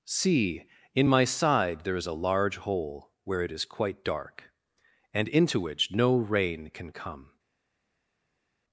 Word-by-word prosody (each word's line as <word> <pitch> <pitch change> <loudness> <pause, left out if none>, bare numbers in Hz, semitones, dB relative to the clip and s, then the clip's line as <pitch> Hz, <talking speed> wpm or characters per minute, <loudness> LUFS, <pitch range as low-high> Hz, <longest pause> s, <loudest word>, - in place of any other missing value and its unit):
See! 120 - +1 0.3
in 135 +2 +5
my 130 -2 +6
side 130 - +1
there 95 -1 -2
is 90 -1 -4
a 85 - -5
large 95 +4 0
hole 80 -7 -6
where 95 -2 -3
it 85 - -5
is 80 - -4
quite - - -5
dark, - - -6 0.7
and 105 +1 0
into 160 +3 +3
which - - -1
no 120 +5 +3
rain 95 -9 -1
can - - -13
come. - - -13
95 Hz, 145 wpm, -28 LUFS, 85-125 Hz, 0.7 s, my